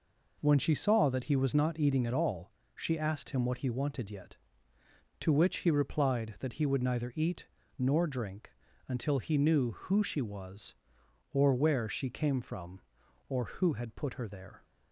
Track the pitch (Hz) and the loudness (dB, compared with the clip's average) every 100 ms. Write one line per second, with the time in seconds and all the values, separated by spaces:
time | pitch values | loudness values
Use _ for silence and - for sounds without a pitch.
0 | _ _ _ _ 147 147 - 147 - 214 | _ _ _ _ 4 4 4 2 4 4
1 | 147 127 - 139 131 147 156 160 147 135 | 4 2 0 0 2 2 0 2 2 2
2 | 117 127 165 90 92 _ _ - - 160 | 0 0 0 -2 -10 _ _ -10 -4 -2
3 | 156 151 - 135 123 127 131 117 143 135 | 0 -4 -4 -2 0 0 -2 -2 -4 -4
4 | 101 101 - - _ _ _ _ _ - | -8 -10 -12 -20 _ _ _ _ _ -20
5 | _ _ - 143 180 - 175 147 139 - | _ _ 2 4 4 2 2 2 0 0
6 | 139 120 110 - 131 - 147 135 127 123 | 0 0 -4 -6 -8 -2 0 2 2 0
7 | 120 156 165 180 - _ _ - 131 151 | -2 -2 -2 -2 -12 _ _ -2 2 2
8 | 170 127 104 98 - _ _ _ - 123 | 0 -2 -4 -6 -14 _ _ _ -6 -4
9 | - 139 - 147 151 156 120 107 - 202 | 0 0 2 2 4 4 2 -4 -2 0
10 | 208 151 110 101 92 101 - - _ _ | 0 -2 -4 -6 -10 -12 -16 -18 _ _
11 | _ _ _ 139 139 127 156 135 110 - | _ _ _ 2 4 4 2 2 -2 -4
12 | 127 - 151 135 - 101 87 92 _ _ | -6 -2 0 0 -2 -8 -8 -12 _ _
13 | _ _ _ 131 117 - 185 113 120 - | _ _ _ -4 -4 0 0 0 -6 -4
14 | 135 - 110 95 92 - _ _ _ | -6 -4 -8 -8 -14 -18 _ _ _